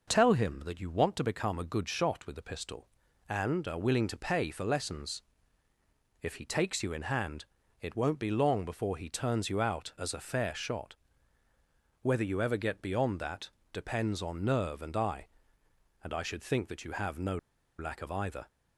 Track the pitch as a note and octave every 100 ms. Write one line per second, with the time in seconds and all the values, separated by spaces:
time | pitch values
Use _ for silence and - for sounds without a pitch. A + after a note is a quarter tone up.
0 | - - B3 D#3 F2 C#2 D2+ E2+ F2+ E2+
1 | E3+ - B2+ G2+ A2 F2 E2+ - E2 -
2 | E3+ - - C#2+ - - - - - _
3 | _ _ - G2+ G2+ F3 C3 E2 A2 B2+
4 | G#2+ - - F3+ F2+ - G2+ C#3+ - D#2
5 | C#2+ - _ _ _ _ _ _ _ _
6 | _ _ E2 - - - F#3+ - F#2 D#2
7 | D#2 C3 F2+ D2+ - _ _ _ F2 A2
8 | C3 D3+ A2 G#2+ D3 A#2 F2 - G#2 E2
9 | F2 - B2+ A#2 G2 G2 A#2 E2 - -
10 | F2+ - - B2+ G#2 - - A2+ - -
11 | _ _ _ _ _ _ _ _ _ _
12 | B2 B2 G2+ F#2+ A#2 A#2 G#2+ G2+ G2 G2
13 | C3 F#2 D2+ F2+ - _ _ G2 - A#2
14 | A2 F#2+ F2 E2+ G#2 C3 F2 D2 D#2+ F#2+
15 | A2 C#2 - _ _ _ _ _ _ _
16 | E2 D#2 - E2 - C3 F#2 E2+ - -
17 | G2 E2+ F#2+ F#2 _ _ _ - D#2+ D2+
18 | D#2+ F#2 G2 C2+ - _ _